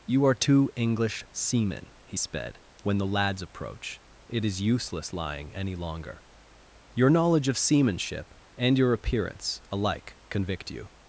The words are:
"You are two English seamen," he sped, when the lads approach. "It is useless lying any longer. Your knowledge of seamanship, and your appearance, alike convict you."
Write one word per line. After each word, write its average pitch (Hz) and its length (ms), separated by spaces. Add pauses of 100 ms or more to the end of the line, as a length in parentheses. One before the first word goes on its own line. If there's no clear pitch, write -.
"You 135 200
are 135 80
two 139 420
English 113 560
seamen," 104 600 (140)
he - 120
sped, - 440 (240)
when 101 140
the 101 80
lads 98 360
approach. - 600 (260)
"It 113 180
is 98 160
useless 107 520
lying 76 420
any 98 200
longer. 82 480 (680)
Your 123 160
knowledge 165 380
of 127 100
seamanship, 101 760 (240)
and 127 200
your 127 160
appearance, - 680 (100)
alike 101 440 (140)
convict 95 400
you." 73 200 (180)